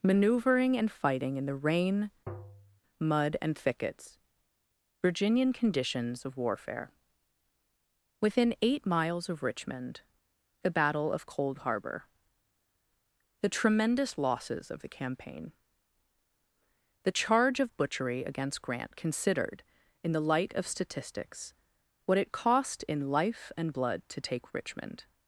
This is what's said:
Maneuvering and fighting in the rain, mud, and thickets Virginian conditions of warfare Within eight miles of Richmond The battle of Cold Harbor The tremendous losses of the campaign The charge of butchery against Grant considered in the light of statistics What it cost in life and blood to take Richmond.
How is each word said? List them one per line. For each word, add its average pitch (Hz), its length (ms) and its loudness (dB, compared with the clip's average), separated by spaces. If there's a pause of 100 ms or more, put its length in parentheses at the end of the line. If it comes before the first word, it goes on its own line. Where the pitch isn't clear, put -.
Maneuvering 240 720 4
and 220 160 0
fighting 135 460 0
in 135 80 -2
the 139 80 -2
rain, 175 560 2 (880)
mud, 151 420 2
and 156 160 -2
thickets - 600 -4 (840)
Virginian 226 540 2
conditions 127 680 0
of 131 140 -8
warfare 120 540 -4 (1300)
Within 233 400 4
eight 254 240 2
miles 170 460 0
of 151 120 -4
Richmond 127 600 -6 (580)
The 185 100 2
battle 151 420 2
of - 160 -4
Cold 139 320 -2
Harbor - 480 -4 (1300)
The 202 80 2
tremendous 226 680 2
losses 123 500 -2
of - 140 -12
the - 60 -12
campaign - 640 -10 (1500)
The 190 80 2
charge 247 480 4
of 247 160 0
butchery 131 480 -2
against - 360 -6
Grant 120 360 -6
considered - 680 -2 (400)
in 165 80 -2
the 156 160 0
light 160 300 2
of 185 100 -2
statistics - 880 -8 (500)
What 190 140 4
it - 140 -2
cost - 560 2
in 143 220 -2
life 170 460 0
and 165 160 -2
blood 120 360 -2
to - 120 -10
take - 320 -8
Richmond. - 520 -10 (220)